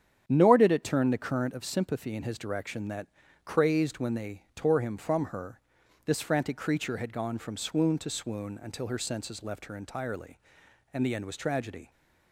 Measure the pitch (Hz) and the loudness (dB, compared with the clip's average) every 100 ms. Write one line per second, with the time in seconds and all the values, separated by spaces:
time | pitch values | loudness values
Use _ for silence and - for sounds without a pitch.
0 | _ _ - 139 196 240 208 156 - 143 | _ _ 2 8 10 10 8 6 2 2
1 | 127 123 - 131 127 127 - - 185 139 | 4 2 -2 -2 -2 -4 -4 -2 -2 -4
2 | 120 110 98 110 107 101 - 117 104 104 | -4 -6 -6 -6 -4 -4 -4 -8 -6 -6
3 | 98 _ _ _ - - 156 156 156 - | -10 _ _ _ 0 4 4 4 0 -2
4 | 123 113 104 98 _ - 156 156 117 104 | -4 -4 -6 -12 _ -2 2 2 2 -6
5 | - 160 143 98 90 - _ _ _ _ | -2 -2 -2 -6 -10 -14 _ _ _ _
6 | - 151 - 151 143 131 - 151 - 113 | -4 -4 0 0 0 -4 -2 -2 -2 -6
7 | 117 117 117 113 - 104 - 156 160 156 | -6 -4 -4 -4 -6 -8 -2 2 4 2
8 | 143 - - 104 101 101 117 - 120 123 | -2 -6 -6 -6 -6 -8 -10 -8 -4 -4
9 | - 113 - 110 110 101 - 104 98 131 | -4 -6 -6 -10 -8 -8 -8 -10 -8 -8
10 | 131 95 85 - _ _ - _ _ 131 | -6 -6 -10 -20 _ _ -20 _ _ -2
11 | 127 113 98 - 156 139 110 85 82 _ | 0 0 -6 -4 -2 -2 -4 -12 -16 _
12 | _ _ _ | _ _ _